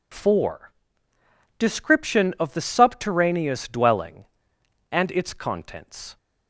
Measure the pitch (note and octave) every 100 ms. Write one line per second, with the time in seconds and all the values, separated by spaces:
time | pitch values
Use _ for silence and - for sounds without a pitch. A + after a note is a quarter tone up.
0 | _ - G3 G#3 G#2 D2+ - _ _ _
1 | _ _ _ _ _ _ A3 - - D#4
2 | - A3+ F#3 - D#3+ E3 - - B3 -
3 | G#3+ F3 F3 F3 D3+ B2+ - A#2+ A#2+ G#2
4 | E2 F#2+ - _ _ _ _ _ _ E3
5 | F3+ F3+ F3 - C3+ F2+ - D#2+ - -
6 | - - _ _